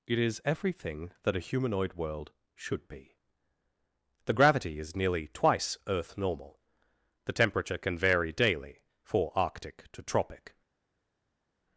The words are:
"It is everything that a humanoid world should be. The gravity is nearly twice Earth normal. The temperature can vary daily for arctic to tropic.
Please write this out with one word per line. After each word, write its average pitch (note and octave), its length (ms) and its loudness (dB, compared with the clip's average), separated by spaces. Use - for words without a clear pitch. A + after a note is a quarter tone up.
"It A#2 120 0
is A#2 240 0
everything F2 680 -4
that G2 120 0
a F#2 40 0
humanoid G#2 540 -2
world D#2 380 -6
should - 340 -8
be. C2+ 280 -18
The A#2+ 80 0
gravity A#2+ 460 4
is D#2+ 160 -8
nearly F2+ 320 0
twice - 500 0
Earth G2 300 -2
normal. D#2+ 420 -4
The - 60 -4
temperature F#2+ 460 0
can F2 200 -2
vary F2 340 4
daily D#2 520 0
for F2 340 0
arctic E2 560 -2
to - 100 -14
tropic. - 540 -4